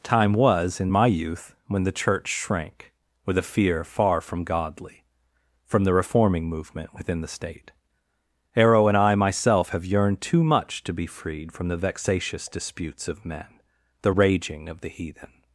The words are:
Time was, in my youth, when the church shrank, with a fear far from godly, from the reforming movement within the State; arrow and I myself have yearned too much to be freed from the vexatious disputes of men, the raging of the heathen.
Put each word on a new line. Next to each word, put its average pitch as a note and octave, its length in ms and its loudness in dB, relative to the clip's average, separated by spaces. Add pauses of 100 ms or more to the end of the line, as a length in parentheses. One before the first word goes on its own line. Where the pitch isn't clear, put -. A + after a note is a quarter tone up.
Time G#2+ 300 2
was, F#2+ 460 2
in F#2 120 0
my G2+ 160 4
youth, E2 480 -2 (140)
when F#2+ 160 0
the F#2 80 0
church - 360 -2
shrank, - 640 -8 (340)
with F#2 120 0
a F#2 40 2
fear F2 420 0
far F#2 380 0
from F2+ 220 -8
godly, E2 600 -8 (600)
from G2+ 180 2
the F#2 100 2
reforming F#2 540 2
movement D#2+ 480 -10
within E2 280 -6
the D#2+ 60 -8
State; - 440 -14 (840)
arrow A2+ 320 6
and G2+ 80 4
I G#2 200 4
myself G2 540 2
have F2 140 -4
yearned G2+ 380 2
too E3+ 220 2
much - 400 0
to F2+ 100 -6
be E2+ 120 -4
freed D#2 460 -10
from F2 160 -6
the E2+ 100 -4
vexatious F2+ 720 -4
disputes - 600 -10
of D#2 180 -10
men, D#2 340 -12 (420)
the G2+ 100 2
raging F2+ 580 2
of D#2+ 140 -12
the - 80 -10
heathen. - 520 -14 (120)